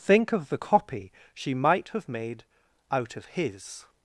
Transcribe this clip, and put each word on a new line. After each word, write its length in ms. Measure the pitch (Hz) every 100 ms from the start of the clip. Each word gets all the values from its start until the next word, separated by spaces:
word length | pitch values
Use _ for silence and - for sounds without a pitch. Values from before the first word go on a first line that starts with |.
'Think 300 | - 208 226
of 160 | 214 143
the 80 |
"copy" 560 | 135 - 208 - 113 95 _ -
she 200 | - 143
might 340 | 131 143 190 -
have 180 | 220 156
made 380 | 117 113 113 _ _ _ _ _
out 240 | 135 113 -
of 80 |
his!' 640 | - - 143 98 - - - _